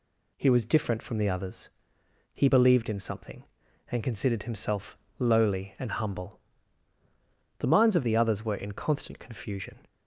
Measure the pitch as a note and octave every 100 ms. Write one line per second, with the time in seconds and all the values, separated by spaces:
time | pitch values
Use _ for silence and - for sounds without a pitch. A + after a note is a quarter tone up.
0 | _ _ _ _ C#3 B2 A2 D#3 - A2+
1 | - A2 G#2 F#2 F#2+ - - _ _ _
2 | _ _ _ - C3+ C3 B2+ B2 A2+ G#2
3 | - G2 - B2+ - _ _ _ _ A#2+
4 | B2 A2 C3 A2+ - A2 - G#2 - -
5 | _ _ B2 A2+ A2 F#2+ G2 - A#2+ -
6 | A2 F#2+ F2+ - _ _ _ _ _ _
7 | _ _ _ _ _ _ C3 E3+ A3+ F3+
8 | A#2+ A2 A2+ G#2+ A2+ G2+ G#2 - - D3
9 | - - - A#2 - G2 - - - _